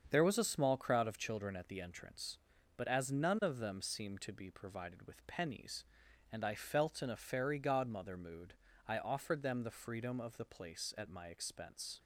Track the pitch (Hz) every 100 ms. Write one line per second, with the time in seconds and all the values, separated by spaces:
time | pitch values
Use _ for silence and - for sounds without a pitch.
0 | - 143 175 208 220 - 135 131 - 123
1 | 110 - - 110 101 95 87 95 87 -
2 | - - - - _ - _ - 123 127
3 | 135 139 165 214 185 127 110 98 - -
4 | 104 98 - 98 95 - 98 95 87 90
5 | - - - - 165 110 - - - -
6 | - - - 113 107 107 - 147 156 -
7 | 131 107 - 131 135 147 139 131 127 104
8 | 92 90 85 82 90 - - - - 110
9 | 107 139 - 156 139 123 113 - - 117
10 | 123 127 117 - - - 87 78 - -
11 | 104 90 87 85 - - 85 - - -